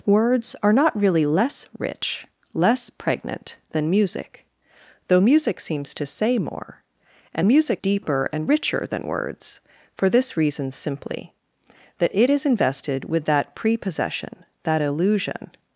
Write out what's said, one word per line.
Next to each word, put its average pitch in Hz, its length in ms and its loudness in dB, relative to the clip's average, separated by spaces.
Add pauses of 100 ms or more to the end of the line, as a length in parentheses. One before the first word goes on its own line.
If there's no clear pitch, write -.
Words 220 580 2
are 208 100 6
not 277 260 2
really 175 260 4
less 180 420 0 (100)
rich, - 480 -6 (280)
less 196 360 0
pregnant - 680 -6 (140)
than 156 180 0
music, - 560 -2 (640)
though 180 140 6
music 254 380 2
seems 147 340 -4
to - 120 -4
say 240 320 -2
more, - 440 -8 (540)
and 165 100 0
music 254 380 4
deeper 196 560 0
and 156 180 -2
richer - 420 0
than - 120 -4
words, - 580 -6 (360)
for 190 120 0
this 240 280 2
reason 143 340 0
simply, - 600 -8 (680)
that 175 140 2
it 240 160 4
is 285 160 2
invested 139 600 0
with 156 200 -2
that 147 300 0
prepossession, - 920 -4 (200)
that 160 160 0
illusion. 170 680 -2 (240)